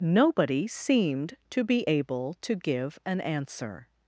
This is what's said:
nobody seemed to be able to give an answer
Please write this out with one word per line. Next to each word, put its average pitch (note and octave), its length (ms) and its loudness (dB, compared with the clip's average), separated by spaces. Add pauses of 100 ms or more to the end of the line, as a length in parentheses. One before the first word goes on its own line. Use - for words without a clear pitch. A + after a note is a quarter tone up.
nobody E3+ 600 4
seemed E3+ 680 0 (160)
to B3+ 120 0
be A#3+ 220 0
able C#3 580 -2
to A3+ 120 -2
give C#3 500 -4
an F#3 140 -4
answer C3+ 720 -6 (180)